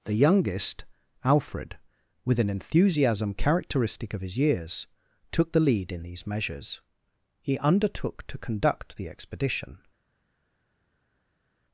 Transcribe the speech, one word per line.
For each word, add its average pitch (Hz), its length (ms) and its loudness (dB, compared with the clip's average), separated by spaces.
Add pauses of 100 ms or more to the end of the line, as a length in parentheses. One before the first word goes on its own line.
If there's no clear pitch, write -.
The 107 100 -2
youngest, 131 680 2 (380)
Alfred, 135 540 0 (480)
with 123 140 2
an 104 100 2
enthusiasm 117 840 2
characteristic 139 800 0
of 92 60 -6
his 92 140 -8
years, 113 520 -2 (440)
took 170 220 0
the 165 80 4
lead 117 320 2
in 85 140 -8
these 87 240 -10
measures. 104 560 -6 (580)
He 135 160 -2
undertook - 680 0
to - 100 -8
conduct - 600 -2
the 92 100 -8
expedition. - 800 -6 (1900)